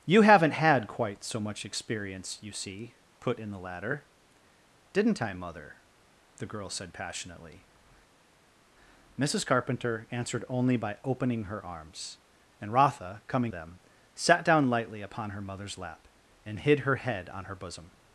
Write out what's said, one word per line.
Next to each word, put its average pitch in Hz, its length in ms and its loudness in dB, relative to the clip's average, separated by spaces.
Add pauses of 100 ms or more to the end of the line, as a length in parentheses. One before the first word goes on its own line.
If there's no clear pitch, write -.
"You 202 180 8
haven't 196 280 10
had 139 360 4
quite 104 360 -4
so - 160 -6
much 104 240 -6
experience, 98 800 -6
you 107 100 -12
see," 104 440 -10 (240)
put 120 180 -2
in 110 140 -8
the 98 80 -10
latter. 92 460 -6 (880)
"Didn't 214 280 2
I, 104 120 -2
mother?" 85 420 -12 (640)
the 117 100 -8
girl 98 240 -10
said 90 220 -10
passionately. 85 720 -12 (1500)
Missus 147 280 0
Carpenter 120 680 0
answered 120 400 -4
only 127 260 2
by 107 280 -4
opening 123 400 -2
her 101 200 -8
arms; 82 540 -14 (420)
and 104 140 -8
Rotha 120 540 2
coming 120 260 -2
them, 87 320 -12 (340)
sat 170 320 4
down 156 240 6
lightly 110 320 -2
upon 104 300 -8
her 101 100 -6
mother's 98 380 -10
lap 82 280 -12 (380)
and 107 140 -8
hid 147 200 6
her 131 180 2
head 95 320 -4
on 95 160 -12
her 98 100 -10
bosom. 87 340 -14 (240)